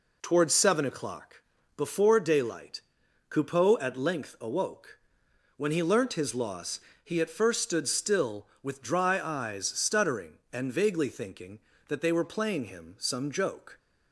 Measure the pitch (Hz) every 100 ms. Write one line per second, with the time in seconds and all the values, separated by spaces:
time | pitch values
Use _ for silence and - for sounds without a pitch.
0 | _ _ - 175 160 - 202 160 135 -
1 | 110 82 - - _ _ _ - 143 -
2 | 208 220 160 151 117 87 73 - _ _
3 | _ _ _ 156 147 175 190 233 131 127
4 | 143 175 - - 113 160 156 - - -
5 | _ _ _ _ _ - 147 165 165 220
6 | 254 - 139 123 113 90 85 - - _
7 | - 170 160 - 226 226 - 165 139 -
8 | - 202 127 104 - _ 139 131 107 175
9 | 185 190 156 147 117 101 95 - - 214
10 | 185 117 82 - _ 123 131 123 208 170
11 | 131 - 101 - 90 107 _ _ _ 147
12 | 165 170 165 - 220 175 104 90 82 98
13 | - 127 143 139 185 - - - _ _
14 | _